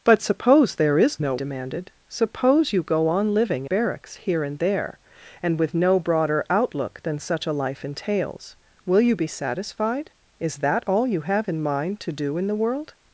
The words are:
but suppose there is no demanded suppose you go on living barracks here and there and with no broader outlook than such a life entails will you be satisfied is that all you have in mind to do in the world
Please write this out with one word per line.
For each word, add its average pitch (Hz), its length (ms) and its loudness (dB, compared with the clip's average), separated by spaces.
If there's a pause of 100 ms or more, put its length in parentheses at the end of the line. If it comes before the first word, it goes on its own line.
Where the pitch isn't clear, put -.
but 226 160 6
suppose 254 540 4
there 147 240 2
is 247 220 2
no 139 160 0
demanded 139 560 -6 (180)
suppose 269 640 2
you 190 80 2
go 160 260 0
on 208 280 0
living 180 340 0
barracks 202 480 -2
here 165 260 -2
and 143 160 -4
there 170 400 -2 (420)
and 165 200 0
with 156 120 0
no 180 280 2
broader 160 500 0
outlook 175 540 -2
than 151 160 -4
such - 260 -4
a 165 60 -2
life 135 320 -4
entails - 720 -6 (320)
will 190 140 4
you 240 140 4
be 165 120 -2
satisfied 214 840 -4 (300)
is 160 180 -4
that 143 300 0
all 208 180 2
you 196 160 -2
have 196 260 -2
in 160 140 -2
mind 151 380 -2
to 175 120 -6
do 147 260 -4
in 190 100 -2
the 214 100 -2
world 254 380 -4 (180)